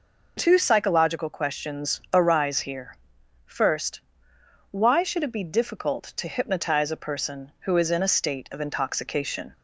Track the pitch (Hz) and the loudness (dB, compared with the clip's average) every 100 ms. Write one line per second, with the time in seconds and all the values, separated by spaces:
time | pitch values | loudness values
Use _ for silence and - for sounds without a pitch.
0 | _ _ _ - 339 359 - 214 202 165 | _ _ _ -2 4 4 6 4 4 4
1 | 160 160 156 - 143 - 151 143 147 - | 4 0 -6 -4 -4 -4 -8 -6 -6 -6
2 | - 185 170 165 143 139 - 135 127 - | 2 4 4 4 2 -2 -6 -10 -12 -20
3 | _ _ _ _ _ - 202 156 - - | _ _ _ _ _ 2 2 2 -4 -10
4 | _ _ _ _ _ _ _ 196 226 294 | _ _ _ _ _ _ _ 2 4 4
5 | 359 349 294 220 170 190 240 - 151 139 | 0 -2 -4 -4 -2 -2 -2 -4 -4 -4
6 | - - 165 - - 180 - 151 147 156 | -6 -8 -6 -4 -2 -2 0 0 0 -4
7 | - 143 - 139 139 _ - 175 165 170 | -6 -4 -6 -8 -14 _ 0 2 2 0
8 | 190 - 151 135 - 147 147 147 135 - | 2 0 -2 -6 -8 -8 -6 -4 -4 -4
9 | - 147 139 - - - | -4 -4 -4 -8 -10 -14